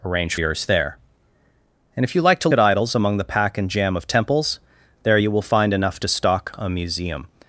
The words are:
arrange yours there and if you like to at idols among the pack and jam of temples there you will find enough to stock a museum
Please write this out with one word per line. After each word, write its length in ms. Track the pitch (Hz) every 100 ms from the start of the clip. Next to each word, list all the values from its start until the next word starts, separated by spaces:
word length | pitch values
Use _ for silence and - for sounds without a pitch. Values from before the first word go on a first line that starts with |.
arrange 320 | 92 87 85 -
yours 280 | 80 80 -
there 300 | 90 71 - _ _ _ _ _ _ _ _ _ -
and 80 |
if 100 | 127
you 60 | 180
like 180 | 170 185
to 80 | 165
at 80 | 131
idols 340 | 107 98 117
among 240 | 120 101 101
the 60 |
pack 340 | 98 107 101 -
and 100 | 95
jam 280 | 104 98 90
of 100 | -
temples 540 | 117 113 147 151 - _ _ _ _
there 160 | 113 107
you 140 | 107
will 100 | 104
find 320 | - 110 107
enough 260 | 98 95 -
to 80 | 98
stock 460 | - 98 92 - -
a 100 | 101
museum 600 | 90 85 85 87 73 - _